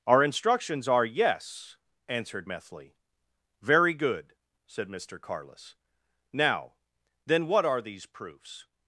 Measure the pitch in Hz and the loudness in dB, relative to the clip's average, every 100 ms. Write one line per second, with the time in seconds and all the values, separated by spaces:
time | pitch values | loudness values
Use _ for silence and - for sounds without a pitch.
0 | - 127 143 131 220 247 - 147 123 123 | 8 6 6 2 2 0 0 -4 2 2
1 | 117 131 220 82 - - - - _ _ | 2 2 0 0 -6 -16 -18 -20 _ _
2 | - 123 107 101 90 87 - 82 69 _ | -8 -6 -6 -10 -10 -12 -12 -18 -18 _
3 | _ _ _ _ _ _ 104 156 175 156 | _ _ _ _ _ _ 2 4 4 0
4 | 147 90 - _ _ _ _ - 98 95 | -4 -4 -10 _ _ _ _ -10 -8 -10
5 | - 90 - 85 71 - - _ _ _ | -12 -16 -10 -10 -10 -20 -20 _ _ _
6 | _ _ _ 135 147 95 64 _ _ _ | _ _ _ -2 0 0 -6 _ _ _
7 | _ _ - 160 165 208 160 127 110 98 | _ _ 0 0 2 2 2 -2 -4 -16
8 | - - 95 71 - - - _ | -18 -14 -16 -16 -20 -20 -20 _